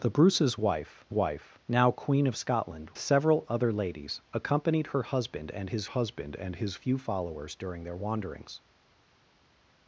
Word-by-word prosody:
The 120 Hz, -, +2 dB
Bruce's 150 Hz, -, +6 dB
wife 100 Hz, -9 st, -1 dB
wife, -, -, -2 dB
now 125 Hz, +1 st, +6 dB
Queen 140 Hz, +3 st, +2 dB
of 120 Hz, -3 st, 0 dB
Scotland, 85 Hz, -10 st, -2 dB
several 155 Hz, +2 st, +4 dB
other 120 Hz, +1 st, +2 dB
ladies, 85 Hz, -9 st, -4 dB
accompanied 155 Hz, +1 st, +1 dB
her 140 Hz, -2 st, 0 dB
husband 120 Hz, -, -3 dB
and 95 Hz, -2 st, -7 dB
his 105 Hz, +1 st, -3 dB
husband 115 Hz, -, -4 dB
and 95 Hz, -2 st, -7 dB
his 100 Hz, +1 st, -3 dB
few 130 Hz, +6 st, -1 dB
followers 85 Hz, -, -5 dB
during 90 Hz, -3 st, -8 dB
their 85 Hz, +1 st, -8 dB
wanderings. 105 Hz, 0 st, -6 dB
110 Hz, 145 wpm, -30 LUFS, 90-130 Hz, -, Bruce's